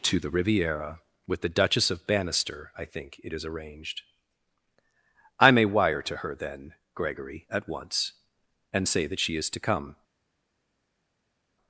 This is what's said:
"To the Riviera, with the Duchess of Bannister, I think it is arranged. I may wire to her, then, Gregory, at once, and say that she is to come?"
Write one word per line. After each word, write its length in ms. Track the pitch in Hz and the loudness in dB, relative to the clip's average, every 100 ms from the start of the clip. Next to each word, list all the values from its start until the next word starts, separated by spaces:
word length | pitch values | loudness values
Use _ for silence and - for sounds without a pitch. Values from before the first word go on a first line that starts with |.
"To 160 | - 90 | 0 0
the 120 | 78 | 0
Riviera, 680 | 85 92 104 82 76 76 80 _ _ - | 0 2 2 0 -2 -6 -12 _ _ -6
with 140 | 87 | -4
the 80 | 85 | 0
Duchess 420 | 87 95 - - | 2 4 4 0
of 160 | 87 - | -2 0
Bannister, 640 | 104 87 - - 73 - | 0 0 -2 -4 -8 -14
I 100 | - | -12
think 360 | 82 82 69 - | -10 -10 -12 -14
it 100 | - | -10
is 120 | 78 | -8
arranged. 560 | 80 80 78 76 78 - _ _ _ _ _ _ _ _ _ _ _ _ - - | -6 -8 -10 -12 -10 -10 _ _ _ _ _ _ _ _ _ _ _ _ -20 8
I 120 | 131 | 8
may 120 | 123 | 10
wire 380 | 107 104 87 73 | 6 6 4 2
to 160 | - 82 | -4 -6
her, 180 | 82 | -8
then, 380 | 71 76 71 71 - _ | -6 -8 -8 -14 -20 _
Gregory, 500 | - 80 71 67 80 _ | -6 -4 -4 -10 -12 _
at 200 | 104 - | -6 -4
once, 440 | 73 64 - - - _ _ _ _ _ | -10 -6 -4 -4 -8 _ _ _ _ _
and 160 | 101 | -2
say 220 | 95 95 76 | 0 0 -2
that 120 | 92 | -2
she 160 | - 80 | -2 -2
is 120 | - | -4
to 100 | - | -6
come?" 380 | - 92 71 71 _ _ _ _ _ _ _ _ _ _ _ _ _ _ _ _ | -2 -2 -4 -16 _ _ _ _ _ _ _ _ _ _ _ _ _ _ _ _